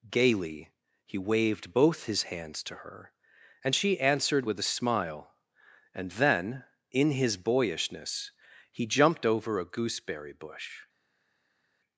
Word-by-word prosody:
Gaily 95 -11 +1 0.3
he - - -7
waved 110 -2 0
both 160 - +4
his 110 -4 0
hands 80 -3 -8
to - - -9
her, - - -17 0.5
and 135 0 +3
she 195 +1 +2
answered 140 0 +3
with 105 -2 -3
a - - +1
smile, 95 -11 -3 0.6
and 95 -1 -8
then, 125 +1 +1 0.3
in 140 +4 +3
his 130 -6 +1
boyishness, 115 -2 -1 0.4
he 120 - -4
jumped 145 +5 +4
over 110 -1 +1
a - - -4
gooseberry 90 -8 -6
bush. - - -13
115 Hz, 125 wpm, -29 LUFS, 95-135 Hz, 0.6 s, both